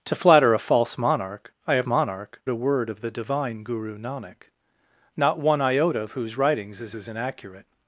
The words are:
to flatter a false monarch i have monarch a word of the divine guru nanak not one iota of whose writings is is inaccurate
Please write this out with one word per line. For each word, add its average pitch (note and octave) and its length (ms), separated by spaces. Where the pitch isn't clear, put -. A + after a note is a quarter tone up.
to - 100
flatter D3 380
a G#2+ 60
false - 380
monarch A#2 560
i D3+ 80
have B2 120
monarch A#2 640
a B2 60
word B2 340
of G#2 120
the A2+ 100
divine A#2 520
guru A2 360
nanak A#2 500
not D#3 220
one D3+ 220
iota C3+ 400
of A2 140
whose A2+ 240
writings A#2+ 440
is A2 140
is G#2 140
inaccurate A2 580